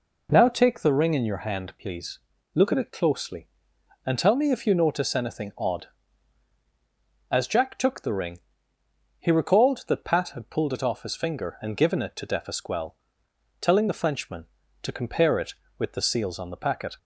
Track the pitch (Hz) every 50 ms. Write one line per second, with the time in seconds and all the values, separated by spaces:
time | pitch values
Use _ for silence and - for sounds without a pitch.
0 | _ _ _ _ _ - 147 170 233 254 - - 240 240 - - - 151 135 139
1 | 160 165 160 135 120 107 101 - - 110 101 95 92 85 - _ - 101 90 85
2 | - - - _ _ _ _ _ _ _ _ 151 190 - - 277 247 _ - -
3 | 180 160 135 - - - 95 82 - _ _ _ _ _ _ _ _ _ - _
4 | _ 131 131 - - 185 240 277 302 294 269 - - 220 190 175 165 156 - -
5 | 131 - - 131 120 113 - - 113 101 - - 113 98 90 87 - - _ _
6 | _ _ _ _ _ _ _ _ _ _ _ _ _ _ _ _ _ _ _ _
7 | _ _ _ _ _ _ - 131 123 - - 226 262 254 - - - 262 254 -
8 | - 127 107 98 90 85 87 - _ _ _ _ _ _ _ _ _ _ _ _
9 | _ _ _ _ - 170 165 160 160 - 185 208 240 277 269 - - - 147 -
10 | _ - - 143 143 - - 120 113 _ - 156 156 143 131 120 131 123 107 -
11 | - 110 - - - 165 160 127 95 - - - - 110 107 - 151 170 185 151
12 | 107 95 _ - 104 - 101 85 - - - - _ - 95 85 80 80 _ _
13 | _ _ _ _ _ _ _ _ _ _ _ _ - - 185 202 220 208 - -
14 | - 156 143 - - _ 92 82 82 _ _ _ _ _ _ _ - - - -
15 | 123 - - - 165 156 123 92 82 - - _ _ _ _ _ 120 - - -
16 | - - - 120 107 92 87 - 92 87 90 _ - 139 131 - - - - _
17 | _